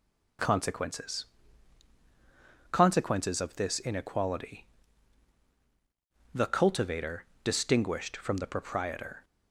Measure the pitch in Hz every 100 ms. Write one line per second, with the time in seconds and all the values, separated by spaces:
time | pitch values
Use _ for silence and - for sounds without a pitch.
0 | _ _ _ - - 98 - - 87 -
1 | - - - _ - - - - - -
2 | - _ - - - - - - 180 170
3 | - 104 95 87 90 - 95 - 127 98
4 | - 107 95 87 - - - _ _ _
5 | _ _ _ _ _ _ _ _ _ _
6 | _ _ - 127 113 - 190 185 92 82
7 | 78 85 - _ - - - 123 98 82
8 | - - - 95 90 92 - 95 90 -
9 | - - _ _ _